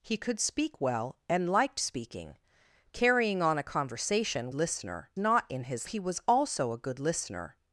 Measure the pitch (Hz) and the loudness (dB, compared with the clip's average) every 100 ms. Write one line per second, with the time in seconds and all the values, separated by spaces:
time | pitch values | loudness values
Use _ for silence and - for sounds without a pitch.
0 | - 220 - 226 - - 311 - 131 117 | -2 -2 -2 -2 -2 0 -4 0 0 0
1 | 120 - - 180 175 196 269 - - 127 | -4 -8 0 2 4 4 2 0 -4 -4
2 | 117 90 78 73 _ _ _ _ _ - | -8 -10 -12 -16 _ _ _ _ _ 2
3 | 240 247 220 190 160 156 - 156 139 113 | 4 4 2 2 2 2 0 -2 -2 -4
4 | - 208 220 123 123 135 165 - 98 87 | 0 0 0 -2 -4 -2 -2 -2 -6 -8
5 | - - 214 226 - 131 127 120 - 220 | -8 -2 2 2 0 -8 -4 -6 -4 -4
6 | 180 175 - 247 285 - 127 117 135 127 | -4 0 4 4 4 0 -2 -2 -6 -2
7 | 151 160 - 90 82 _ _ | -2 -2 -6 -8 -8 _ _